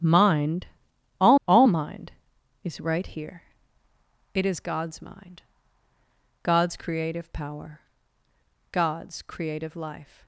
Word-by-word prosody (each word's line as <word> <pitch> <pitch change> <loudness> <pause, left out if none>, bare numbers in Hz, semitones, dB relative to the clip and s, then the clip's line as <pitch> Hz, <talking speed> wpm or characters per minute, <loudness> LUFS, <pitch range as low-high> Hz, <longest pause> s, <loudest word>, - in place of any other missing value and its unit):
Mind, 165 -1 +4 0.5
all - - +9
all 225 +9 +9
Mind 165 - -1 0.5
is 170 - -7
right 165 +3 -2
here. 160 +2 -11 0.9
It 190 0 +1
is 190 -4 -1
God's 160 0 -6
Mind, 185 -2 -18 1.0
God's 170 0 +2
creative 165 0 -5
Power, 150 0 -10 0.9
God's 165 0 -2
creative 160 -1 -7
Life. 155 -3 -11
165 Hz, 100 wpm, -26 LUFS, 155-175 Hz, 1.0 s, all